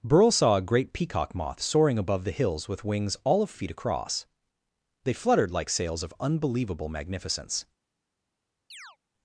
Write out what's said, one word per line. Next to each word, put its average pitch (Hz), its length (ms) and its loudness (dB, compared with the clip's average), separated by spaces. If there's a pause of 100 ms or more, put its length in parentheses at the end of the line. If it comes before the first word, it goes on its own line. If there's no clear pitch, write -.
Burl 170 280 6
saw 123 240 6
a 95 80 2
great 120 300 0
peacock 92 420 -2
moth 78 260 -6
soaring 151 380 4
above 95 240 -2
the 95 80 -2
hills 85 360 -2
with 98 160 -6
wings 104 400 -2
all 185 200 2
of - 80 -6
feet 85 200 -8
across. - 540 -6 (800)
They 101 80 0
fluttered 165 380 2
like 85 180 -4
sails 85 340 -4
of 82 160 -10
unbelievable 123 720 -2
magnificence. 82 760 -8 (1600)